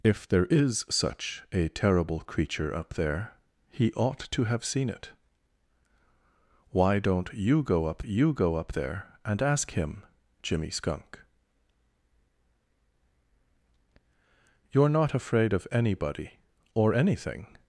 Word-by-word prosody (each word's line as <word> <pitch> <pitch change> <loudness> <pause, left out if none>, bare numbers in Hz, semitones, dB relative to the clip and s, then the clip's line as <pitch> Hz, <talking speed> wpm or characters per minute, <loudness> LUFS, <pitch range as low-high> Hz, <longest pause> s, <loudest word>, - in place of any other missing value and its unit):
If 110 -1 +3
there 90 -2 +4
is 140 - +3
such - - -1
a 85 -3 0
terrible 85 -4 +1
creature 75 -2 -3
up - - -8
there, 80 +7 -3 0.4
he 115 - +1
ought 125 +3 -1
to 130 - +1
have 120 0 -2
seen 135 -3 0
it. - - -10 1.6
Why 95 +2 +4
don't 90 -2 0
you 125 +10 +3
go 90 - +1
up 80 +1 -5
you 125 +9 +3
go 90 - +1
up 80 - -5
there - - -6
and 105 +1 -2
ask 145 +1 +2
him, 75 -5 -4 0.4
Jimmy 80 -1 -3
Skunk? - - -5 3.5
You're 140 +2 +6
not 155 -1 +3
afraid 115 -4 +2
of 95 - 0
anybody 100 - -1 0.4
or 110 -1 +4
anything." - - -1
105 Hz, 120 wpm, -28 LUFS, 90-125 Hz, 3.5 s, You're